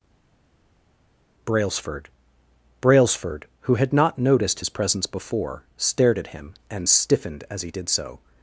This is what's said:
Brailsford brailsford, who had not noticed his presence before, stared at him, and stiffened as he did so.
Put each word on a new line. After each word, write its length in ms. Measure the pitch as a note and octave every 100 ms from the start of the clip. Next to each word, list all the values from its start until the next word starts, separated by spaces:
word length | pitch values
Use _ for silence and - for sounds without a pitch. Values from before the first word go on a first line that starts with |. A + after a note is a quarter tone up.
| _ _ _ _ _ _ _ _ _ _ _ _ _ _
Brailsford 640 | - A2 G2+ - - D2 - _ _ _ _ _ _ _
brailsford, 680 | B2+ C3+ A#2+ - F2+ D2+ - _
who 120 | -
had 180 | A#2 B2+
not 240 | C#3+ D#3+ -
noticed 440 | B2+ C3 G2 -
his 100 | -
presence 380 | - G2 F#2+
before, 580 | - F#2+ - A#2 D2+ C2 _ _
stared 400 | - - B2+ G#2
at 180 | -
him, 180 | D#2 D2 - _
and 200 | G#2 F2+
stiffened 560 | - - C#3 F2 D2 -
as 140 | G2+
he 80 | E2+
did 220 | F#2 E2+
so. 320 | - C2+ B1 _ _